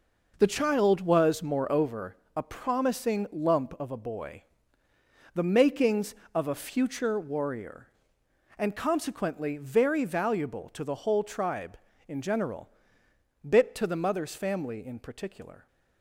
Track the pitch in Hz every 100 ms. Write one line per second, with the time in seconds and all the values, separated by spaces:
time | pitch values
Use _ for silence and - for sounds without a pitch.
0 | _ _ _ _ 202 - 302 277 202 190
1 | 180 170 160 156 151 139 131 147 151 113
2 | 92 - _ - - - - 254 262 -
3 | 233 208 202 160 160 160 127 - 135 127
4 | 113 107 73 78 _ _ _ _ _ _
5 | _ _ - - 175 214 277 285 240 214
6 | 202 - - 165 147 143 - 254 254 -
7 | 233 214 151 147 143 123 87 - - _
8 | _ _ _ _ _ - 208 202 285 330
9 | - - 180 147 151 147 139 202 269 311
10 | 220 170 214 214 147 113 - - 143 139
11 | - 208 208 - 185 127 87 - _ _
12 | - 143 156 226 160 90 - _ _ _
13 | _ _ _ _ 143 214 254 - 202 170
14 | 180 190 151 - 196 196 135 113 123 120
15 | - - 196 - - 92 _ _ _ _